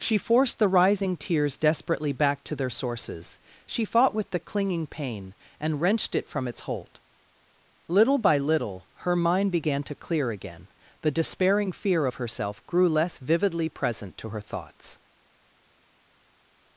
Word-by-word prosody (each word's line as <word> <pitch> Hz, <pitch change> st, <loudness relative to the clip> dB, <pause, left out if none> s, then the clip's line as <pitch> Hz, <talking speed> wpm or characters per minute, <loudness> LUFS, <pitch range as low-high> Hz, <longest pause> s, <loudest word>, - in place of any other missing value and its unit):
She 220 Hz, -, +2 dB
forced 240 Hz, +4 st, +3 dB
the 210 Hz, -4 st, +3 dB
rising 190 Hz, 0 st, +4 dB
tears 150 Hz, -3 st, -1 dB
desperately 155 Hz, -1 st, +1 dB
back 140 Hz, 0 st, +1 dB
to 150 Hz, -, -3 dB
their 130 Hz, -3 st, -2 dB
sources; 120 Hz, -9 st, -6 dB, 0.3 s
she 230 Hz, -, -1 dB
fought 235 Hz, +2 st, +4 dB
with 215 Hz, -2 st, -3 dB
the 180 Hz, -, 0 dB
clinging 185 Hz, -3 st, -2 dB
pain, 110 Hz, -11 st, -7 dB, 0.2 s
and 155 Hz, -1 st, -1 dB
wrenched 200 Hz, +7 st, +1 dB
it -, -, -1 dB
from 130 Hz, -4 st, -3 dB
its 120 Hz, -, -8 dB
hold. -, -, -7 dB, 0.9 s
Little 220 Hz, +11 st, +5 dB
by 190 Hz, -, +4 dB
little 140 Hz, -11 st, -1 dB, 0.2 s
her 175 Hz, 0 st, +2 dB
mind 180 Hz, +3 st, +2 dB
began 150 Hz, -5 st, 0 dB
to 145 Hz, -, -7 dB
clear 145 Hz, -7 st, -1 dB
again: 95 Hz, -3 st, -10 dB, 0.3 s
the 155 Hz, -, +3 dB
despairing 190 Hz, +5 st, +1 dB
fear 175 Hz, -6 st, +1 dB
of 125 Hz, -, -1 dB
herself 105 Hz, -5 st, -5 dB
grew 180 Hz, +1 st, +4 dB
less 160 Hz, +2 st, +1 dB
vividly 165 Hz, +3 st, +1 dB
present 110 Hz, -, -4 dB
to 110 Hz, -, -9 dB
her 105 Hz, 0 st, -5 dB
thoughts. 105 Hz, -, -11 dB
155 Hz, 155 wpm, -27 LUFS, 130-185 Hz, 0.9 s, Little